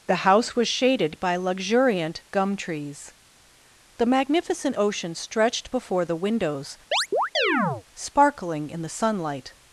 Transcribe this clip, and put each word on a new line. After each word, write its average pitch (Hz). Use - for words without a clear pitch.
The 185
house 202
was 226
shaded 226
by 180
luxuriant 185
gum 196
trees. 147
The 233
magnificent 269
ocean 202
stretched -
before 185
the 170
windows, 165
sparkling 175
in 165
the 156
sunlight. 165